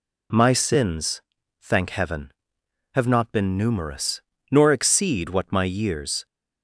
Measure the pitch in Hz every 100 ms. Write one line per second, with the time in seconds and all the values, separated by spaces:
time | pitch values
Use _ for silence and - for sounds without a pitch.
0 | _ _ _ 110 123 127 - 151 107 80
1 | - - _ _ _ _ - 104 90 -
2 | 82 78 65 _ _ _ _ _ _ 139
3 | 123 123 117 110 98 92 113 107 78 71
4 | - - _ _ _ 139 151 131 - -
5 | 196 110 80 92 - 98 92 92 110 76
6 | 71 - - _ _ _